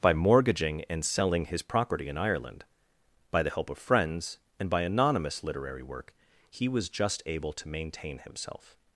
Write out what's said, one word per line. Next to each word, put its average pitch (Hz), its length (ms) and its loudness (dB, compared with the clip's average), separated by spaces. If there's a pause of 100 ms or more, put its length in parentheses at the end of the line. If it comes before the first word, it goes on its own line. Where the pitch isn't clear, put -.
By 90 120 8
mortgaging 82 760 4
and 80 160 -2
selling 87 400 2
his 87 160 -4
property 87 480 -2
in 71 80 -6
Ireland, 78 480 -2 (640)
by 82 140 4
the 73 80 0
help - 180 -4
of 73 80 -6
friends 85 600 0 (200)
and 98 80 -4
by 87 140 2
anonymous 98 640 0
literary 67 400 -6
work, 65 320 -14 (340)
he - 180 -2
was 120 220 0
just - 380 -2
able 78 260 -4
to - 160 -10
maintain 78 480 -6
himself. - 580 -14 (200)